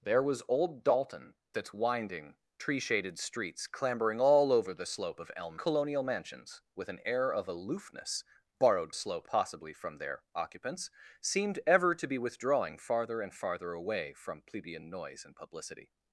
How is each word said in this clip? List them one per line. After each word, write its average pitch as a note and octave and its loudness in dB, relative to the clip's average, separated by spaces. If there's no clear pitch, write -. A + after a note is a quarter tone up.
There A#2 4
was C#3 0
Old D3 0
Dalton, B2+ 2
its - -6
winding, G2+ -2
tree C#3 -2
shaded F#2+ 0
streets - -8
clambering A2+ 0
all C#3+ 8
over G2 4
the F2 -8
slope - -6
of E2+ -10
Elm E2+ -8
Colonial D3 0
mansions, F#2 -6
with F#2 -6
an F#2 -8
air B2+ 2
of G2+ -2
aloofness F#2+ -6
(borrowed F#2+ 6
slope F2 -6
possibly D#2+ 0
from D2+ -8
their C#2+ -6
occupants), G#2 -6
seemed G3+ 0
ever F3 6
to E3 -4
be C3 -2
withdrawing A#2 0
farther A#2 -2
and G2 -6
farther F2 -4
away E2+ -2
from D#2 -10
plebeian E2 -10
noise E2 -10
and C#2+ -20
publicity. - -14